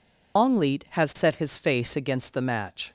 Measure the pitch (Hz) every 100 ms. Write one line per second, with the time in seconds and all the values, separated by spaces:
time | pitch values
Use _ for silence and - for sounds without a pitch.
0 | _ _ _ 196 254 240 143 139 - -
1 | 156 - 165 - 151 - 165 127 120 151
2 | 131 131 - 139 127 113 95 - -